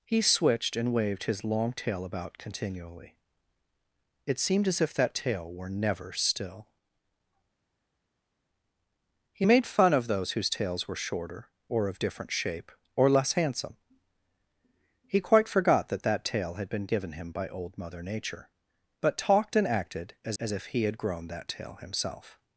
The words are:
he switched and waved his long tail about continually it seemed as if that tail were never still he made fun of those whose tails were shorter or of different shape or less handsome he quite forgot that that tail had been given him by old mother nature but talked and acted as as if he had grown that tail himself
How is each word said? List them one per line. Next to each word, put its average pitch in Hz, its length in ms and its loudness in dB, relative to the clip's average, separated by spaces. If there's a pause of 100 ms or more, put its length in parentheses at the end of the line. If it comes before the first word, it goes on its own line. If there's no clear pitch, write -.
he 226 160 2
switched - 540 2
and 120 180 0
waved 104 300 0
his 104 200 -2
long 110 300 0
tail 95 320 -4
about 87 320 -8
continually 90 800 -8 (1080)
it 135 140 -2
seemed 196 280 2
as 180 140 0
if 156 120 2
that 127 200 2
tail 87 380 -4
were 90 180 -8
never 98 440 -2
still 98 540 -4 (2750)
he - 120 -2
made 233 240 6
fun 185 260 6
of 123 140 2
those 98 260 0
whose 107 160 0
tails 90 380 -2
were 92 80 -6
shorter 85 560 -6 (160)
or 110 200 0
of 95 120 -6
different - 320 -4
shape - 400 -4 (240)
or 131 140 6
less 135 240 4
handsome - 440 -2 (1300)
he 196 140 2
quite 220 280 6
forgot 165 400 4
that 98 140 -2
that 107 220 2
tail 87 300 -2
had 98 140 -6
been 101 160 -4
given 95 280 -2
him 85 180 -8
by 95 180 -4
old 90 300 -8
mother 87 240 -10
nature - 480 -8 (500)
but 156 160 2
talked 202 400 2
and 208 100 4
acted 98 560 -2
as 110 140 -4
as 113 140 -4
if 98 160 -4
he 117 160 -2
had 107 160 -2
grown 85 300 -4
that 85 200 -10
tail - 280 -10
himself - 640 -10 (160)